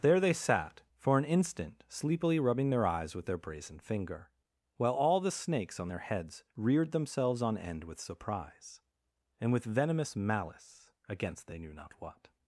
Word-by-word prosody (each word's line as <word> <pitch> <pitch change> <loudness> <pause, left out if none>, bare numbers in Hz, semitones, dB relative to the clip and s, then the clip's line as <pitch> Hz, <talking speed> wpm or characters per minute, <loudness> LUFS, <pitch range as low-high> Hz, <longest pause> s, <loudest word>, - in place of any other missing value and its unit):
There 170 +6 +8
they 185 -3 +5
sat, 160 - +1 0.2
for 135 0 +4
an 140 - +2
instant, 175 +2 0
sleepily 165 +1 +1
rubbing 135 0 +3
their 120 -5 +3
eyes 80 -2 -1
with 90 - -8
their 90 -1 -3
brazen 75 -1 -12
finger, 100 -6 -6 0.5
while 120 0 +3
all 155 +8 +5
the 195 0 +1
snakes 155 - -3
on 90 - -5
their 90 -1 -6
heads 90 -6 -6
reared 145 +9 +3
themselves 130 -6 0
on 110 -2 +1
end 85 -5 -8
with 80 -1 -13
surprise, - - -8 0.6
and 115 +2 +1
with 120 0 +2
venomous 145 +6 +1
malice 100 -3 -4 0.2
against - - -6
they 85 +1 -12
knew 80 -2 -13
not 75 - -17
what. - - -14
120 Hz, 175 wpm, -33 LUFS, -, 0.6 s, There